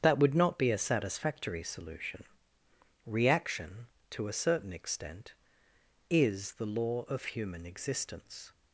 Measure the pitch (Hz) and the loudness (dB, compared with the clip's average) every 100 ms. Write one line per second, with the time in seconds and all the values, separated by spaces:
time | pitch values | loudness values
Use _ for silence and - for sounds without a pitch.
0 | 160 139 143 156 175 - 127 107 - 117 | 6 6 6 6 4 4 0 2 0 0
1 | 98 - 156 - - 85 - - 82 80 | 0 -2 -4 -2 -6 -6 -8 -10 -10 -8
2 | - - - - _ _ _ _ _ _ | -10 -10 -16 -20 _ _ _ _ _ _
3 | - 110 120 160 - - 82 101 117 _ | -4 4 6 6 2 -8 -8 -12 -16 _
4 | _ - 104 - - 170 98 87 - - | _ -6 -6 -2 0 0 -2 -10 -8 -8
5 | 80 90 - - _ _ _ _ _ _ | -8 -12 -16 -20 _ _ _ _ _ _
6 | _ 165 123 98 101 - 107 107 117 120 | _ 4 4 2 -8 -6 -2 0 0 -2
7 | - 135 - 120 104 87 85 95 - 135 | -4 -6 -4 -6 -6 -6 -10 -8 -4 -4
8 | - - - - - _ _ | -6 -10 -12 -18 -18 _ _